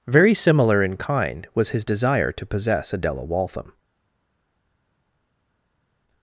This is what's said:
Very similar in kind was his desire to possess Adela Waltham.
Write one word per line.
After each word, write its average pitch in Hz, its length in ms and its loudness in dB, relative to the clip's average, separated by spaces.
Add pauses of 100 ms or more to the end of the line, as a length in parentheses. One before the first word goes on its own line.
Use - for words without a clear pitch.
Very 170 260 6
similar 120 500 4
in 95 140 -2
kind 82 560 -4
was 113 160 0
his 110 160 -4
desire 110 480 0
to - 140 -12
possess 104 480 -4
Adela 78 320 -4
Waltham. 87 480 -6 (2500)